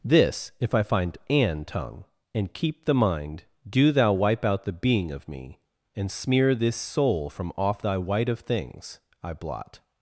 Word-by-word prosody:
This, - - +4
if 120 - -2
I 110 -3 +4
find 90 -4 -1
an 105 - +2
tongue - - -8 0.3
and 100 -5 -3
keep 160 -1 -4
the 150 - +3
mind 80 - 0 0.2
"Do 135 +8 +6
Thou 125 -8 +5
wipe 105 +4 +2
out 100 -2 0
the 100 - -4
being 95 -2 0
of 70 0 -11
me, 65 -4 -13 0.4
and 100 -1 -4
smear 130 +8 +3
"This 115 0 0
soul 115 - 0
from 85 +2 -8
off 100 +2 -1
Thy 100 -3 -1
white 100 +6 -1
of 120 -1 -1
things, 105 - -6 0.2
I - - -7
blot! - - -10
105 Hz, 180 wpm, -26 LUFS, 90-125 Hz, 0.4 s, Do